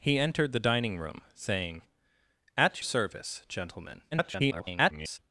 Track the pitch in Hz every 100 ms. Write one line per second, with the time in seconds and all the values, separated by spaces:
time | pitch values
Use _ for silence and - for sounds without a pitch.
0 | 143 139 151 156 147 123 117 120 117 90
1 | 80 - - - - 95 87 82 _ _
2 | _ _ _ _ _ - 165 - - 127
3 | 98 - - - - - 87 - 76 -
4 | _ 165 - 190 139 85 90 90 160 156
5 | 78 - _